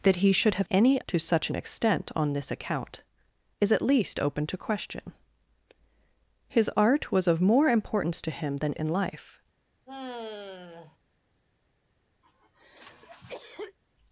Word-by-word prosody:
That 190 -2 +4
he 195 +2 +4
should 195 +1 +3
have 195 -1 -2
any 250 +8 +4
to 175 - 0
such 165 0 +1
an - - -3
extent 225 -3 -1
on 150 -2 0
this 140 -1 -5
account, - - -6 0.6
is 205 +1 +2
at - - +3
least 260 -4 +2
open 145 +1 -2
to 185 - -5
question. 215 +2 -6 1.4
His 225 -3 +2
art 230 +8 +2
was 185 -1 +2
of 165 -1 +3
more 240 +12 +5
importance 210 -7 0
to 160 - -3
him 145 -3 -5
than 150 0 -3
in 155 0 -4
life. 190 +5 -5
190 Hz, 125 wpm, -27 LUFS, 160-215 Hz, 1.4 s, more